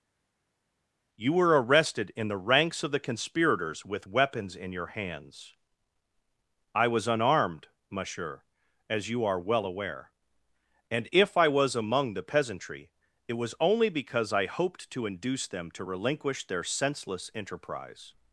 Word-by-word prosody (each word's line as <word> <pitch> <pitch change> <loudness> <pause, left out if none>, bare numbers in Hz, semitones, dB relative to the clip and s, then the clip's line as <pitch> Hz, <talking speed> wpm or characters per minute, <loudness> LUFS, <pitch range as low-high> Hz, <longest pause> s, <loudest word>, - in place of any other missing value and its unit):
"You 135 +8 0
were 170 -6 +6
arrested 155 +6 +4
in 110 -2 -3
the 100 -1 -3
ranks 135 - +4
of 160 - -3
the 145 - +1
conspirators 140 +7 0
with - - -8
weapons 115 -3 +1
in 95 0 -11
your 90 -2 -6
hands!" - - -10 1.2
"I - - +4
was 115 -1 0
unarmed, 110 -8 +3 0.2
Monsieur, - - -7 0.4
as 110 -2 -2
you 120 0 -2
are 95 -3 0
well 110 +3 0
aware; 95 -1 -7 0.8
and 115 -1 -2
if 200 +2 +6
I 170 -2 +7
was 140 -3 +3
among 120 +1 0
the - - -6
peasantry, 135 - -3 0.3
it 120 - -5
was 120 0 -5
only 220 +7 +4
because 120 - -2
I 100 -2 +2
hoped 175 - -4
to 125 -4 -5
induce 125 +7 -4
them 85 -4 -9
to - - -10
relinquish 135 +10 -3
their - - -3
senseless 135 -10 -3
enterprise." - - -11
120 Hz, 145 wpm, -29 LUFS, 100-145 Hz, 1.2 s, I